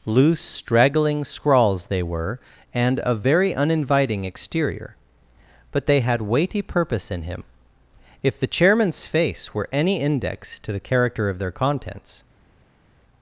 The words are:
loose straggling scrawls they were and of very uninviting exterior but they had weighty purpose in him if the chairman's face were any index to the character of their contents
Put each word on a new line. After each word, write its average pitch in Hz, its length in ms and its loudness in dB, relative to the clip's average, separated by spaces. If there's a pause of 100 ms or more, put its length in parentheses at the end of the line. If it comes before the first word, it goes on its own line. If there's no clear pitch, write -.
loose 135 360 4
straggling 147 800 2
scrawls 117 640 2
they 95 160 -2
were 85 380 -4 (340)
and 123 280 0
of 113 200 -2
very 165 340 2
uninviting 139 720 0
exterior 95 720 -4 (800)
but 139 140 0
they 143 120 4
had 120 220 0
weighty 147 420 0
purpose - 480 -2
in 87 120 -4
him 87 200 -8 (800)
if 135 160 0
the 131 80 -2
chairman's 202 580 2
face 156 480 -2
were 104 200 -4
any 165 260 0
index 120 600 -4
to - 100 -8
the 98 80 -4
character 120 500 0
of 92 100 -4
their 95 120 -2
contents - 720 -6 (1000)